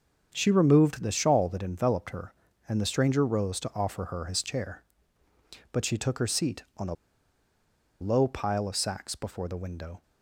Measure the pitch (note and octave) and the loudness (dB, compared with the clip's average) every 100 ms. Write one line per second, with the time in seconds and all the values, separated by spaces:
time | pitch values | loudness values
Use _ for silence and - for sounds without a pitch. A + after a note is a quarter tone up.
0 | _ _ _ - G3+ F#3+ D3+ D3 D#3 B2+ | _ _ _ 0 4 6 8 8 6 2
1 | A#2 - D#3 C3+ F2+ F#2 F#2 F#2 B2 G2 | -4 0 4 4 2 -2 -6 0 0 0
2 | - F2+ F2 _ _ _ - A2 G2+ - | -4 -12 -12 _ _ _ -4 -2 0 2
3 | C3+ C3+ C3+ G#2+ G2 F#2 - G#2+ G2+ - | 2 2 2 2 0 -4 -6 -2 -4 -4
4 | F2 F2+ E2 F2+ - C3 F#2 F2+ _ _ | -6 -6 -6 -6 -4 -6 -6 -12 _ _
5 | _ _ _ _ _ - _ B2 - A2 | _ _ _ _ _ -20 _ -4 -2 -2
6 | C3+ B2+ A#2+ - C3 - - - F#2+ E2+ | -2 -2 -2 0 -2 -4 -16 -8 -6 -6
7 | _ _ _ _ _ _ _ _ _ _ | _ _ _ _ _ _ _ _ _ _
8 | F#2+ A#2+ C3+ - G#2 G#2 G2+ - G#2+ F#2+ | 0 2 2 0 -2 0 -2 -4 -4 -6
9 | - - G#2 - F2+ F2+ F2+ F2 E2 F2+ | -12 -10 -10 -6 -6 -6 -8 -10 -12 -14
10 | _ _ | _ _